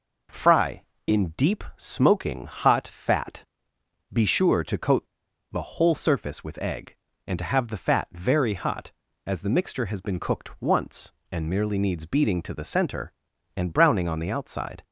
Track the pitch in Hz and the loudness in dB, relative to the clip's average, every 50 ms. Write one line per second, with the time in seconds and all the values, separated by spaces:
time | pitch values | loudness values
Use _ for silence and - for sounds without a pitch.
0 | _ _ _ _ _ _ - - - 175 170 131 87 71 - - _ _ _ _ | _ _ _ _ _ _ -12 2 4 4 6 6 4 0 -4 -10 _ _ _ _
1 | _ - 107 107 95 82 - - 131 175 214 - - - - _ - - - - | _ 0 2 2 2 0 0 2 2 2 2 0 -6 -14 -12 _ -4 -4 0 4
2 | 127 156 208 - - - 65 64 62 - - - - 135 120 123 - - - - | 4 4 4 4 0 -6 -6 -6 -10 -12 -12 2 4 4 4 4 0 -8 -16 -6
3 | - - 104 80 - - - - - _ _ _ _ _ _ _ _ _ _ _ | 0 0 0 0 0 -8 -12 -18 -20 _ _ _ _ _ _ _ _ _ _ _
4 | _ _ 98 117 110 98 - - 185 175 123 87 80 - 107 90 - - 139 113 | _ _ 0 2 2 2 2 2 4 4 4 2 0 -2 -4 -2 2 0 0 0
5 | _ _ _ _ _ _ _ _ _ _ - 90 78 - - - 160 170 156 - | _ _ _ _ _ _ _ _ _ _ -6 -6 -6 -6 -2 2 2 2 4 2
6 | - - 143 - - 73 - - - 78 - - - 95 73 58 - - _ _ | 2 0 0 0 -2 -6 -8 -6 -8 -8 -8 -4 -4 -4 -4 -6 -10 -14 _ _
7 | _ _ _ _ _ - 95 80 - - 135 135 123 113 110 98 - - 139 98 | _ _ _ _ _ -6 -4 -4 -2 0 0 0 0 0 -8 -4 0 0 0 0
8 | - _ - 87 87 120 139 156 135 113 101 - - 151 - - - - _ _ | 0 _ -10 -4 0 2 2 2 2 0 -2 -2 -4 -4 -4 -4 -10 -14 _ _
9 | _ _ _ _ _ 98 98 87 - 101 117 175 190 - - - 117 90 107 92 | _ _ _ _ _ -4 -4 -2 0 0 0 0 0 -2 -4 -4 -4 -4 -4 -4
10 | - 107 92 87 - - 117 - - - - - 117 143 185 123 73 - - - | -4 -4 -4 -2 0 -2 -2 -2 -4 -18 -14 -6 0 2 2 2 2 -2 -6 -8
11 | - - _ _ _ _ - 82 78 80 90 101 107 107 104 98 101 98 90 80 | -8 -10 _ _ _ _ -4 -4 -2 0 0 0 0 0 0 0 2 0 0 -2
12 | 80 - - 147 147 113 92 87 - - 78 71 76 - - 180 190 139 - 69 | -4 -2 0 2 2 2 2 0 -2 -4 -8 -6 -4 -2 0 0 0 0 -4 -8
13 | 57 - _ _ _ _ _ _ _ _ _ 95 90 87 80 147 165 156 123 98 | -8 -8 _ _ _ _ _ _ _ _ _ -4 -4 0 4 4 4 6 4 2
14 | 87 87 80 80 82 90 110 139 135 - - - 52 50 - - - _ | 2 0 0 0 -2 -2 -4 -4 -4 -4 -4 -4 -4 -6 -10 -14 -16 _